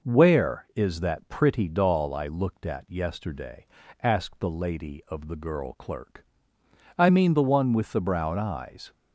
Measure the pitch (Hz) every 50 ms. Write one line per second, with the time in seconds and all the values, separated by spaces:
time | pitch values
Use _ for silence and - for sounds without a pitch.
0 | _ 131 120 123 165 180 170 131 - 65 60 - - _ _ 110 107 95 82 82
1 | 87 87 80 - _ _ - - 151 143 - 120 101 82 80 98 98 92 87 78
2 | 76 71 69 71 76 73 78 87 95 - _ _ - 87 71 67 67 _ 85 90
3 | 87 85 78 - - 87 73 67 67 60 60 - _ _ _ - - - - _
4 | - 123 110 92 - - - _ - 87 80 82 90 87 85 78 76 73 71 73
5 | _ _ 78 76 73 76 82 76 78 80 78 73 69 62 55 _ - - 82 64
6 | - _ _ - _ _ _ _ _ _ _ _ _ _ _ _ _ - _ -
7 | 175 180 180 185 185 175 160 147 139 131 139 139 135 127 117 113 104 - - 113
8 | 90 95 92 85 80 78 85 101 107 107 85 65 64 - - - - - _ _
9 | _ _